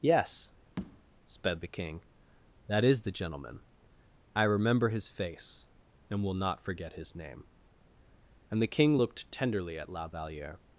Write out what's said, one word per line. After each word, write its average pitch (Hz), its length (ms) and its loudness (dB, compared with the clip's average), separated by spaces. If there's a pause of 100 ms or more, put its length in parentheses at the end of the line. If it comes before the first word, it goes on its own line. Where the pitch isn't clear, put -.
"Yes," - 480 2 (760)
sped 87 360 -4
the 85 80 -10
king, 82 340 -8 (640)
"that 107 180 2
is 127 180 6
the 101 100 -4
gentleman; 71 500 -8 (720)
I 107 80 2
remember 110 480 4
his 110 180 -4
face, - 600 -8 (420)
and 101 140 0
will 95 100 0
not 95 300 -2
forget 87 300 -6
his - 200 -12
name;" 71 320 -12 (1040)
and 110 100 0
the 113 60 4
king 151 320 6
looked - 340 0
tenderly 95 480 -2
at 76 120 -10
La 82 180 -8
Valliere. 78 500 -10 (220)